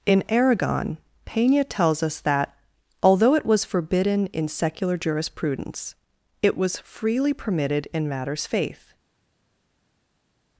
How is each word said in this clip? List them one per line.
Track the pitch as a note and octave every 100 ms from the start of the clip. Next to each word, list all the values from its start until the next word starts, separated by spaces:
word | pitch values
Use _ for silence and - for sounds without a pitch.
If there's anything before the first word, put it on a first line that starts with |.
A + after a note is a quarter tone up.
In | - G3 -
Aragon, | A#3 C4 A3 C3+ C3 - D#3+ _ _
Pena | - A3+ B3 C#4+
tells | C#4 - E3+ D#3
us | D#3+ -
that, | - C#3+ C#3+ _ _ _ _ _
although | F#3+ F#3+ A3+
it | D4+
was | - G#3+
forbidden | - F#3 D#3+ F3+ G3+ G3+ G3
in | - D#3
secular | - D#3+ - F#3 F3
jurisprudence, | E3 D3+ D#3+ - D#3 C3+ - - - - _ _ _ _
it | G3+ -
was | F#3 -
freely | - - A3 A#3 C#4+
permitted | C#4 - E3+ C#3+ D3 D3
in | D#3+ D3+
matters | C3+ C3 D3+
faith. | - G#3+ D3+ - _ _ _ _ _ _ _ _ _ _ _ _ _ _ _ _ _